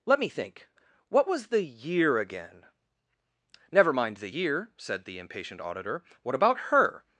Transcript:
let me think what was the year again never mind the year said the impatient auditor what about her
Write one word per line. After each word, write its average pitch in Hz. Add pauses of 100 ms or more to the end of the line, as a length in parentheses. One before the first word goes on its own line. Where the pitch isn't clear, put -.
let 269
me 220
think - (420)
what 277
was 311
the 214
year 147
again 92 (1080)
never 170
mind 113
the 101
year 147
said 95
the 92
impatient 90
auditor 92 (180)
what 123
about 214
her - (140)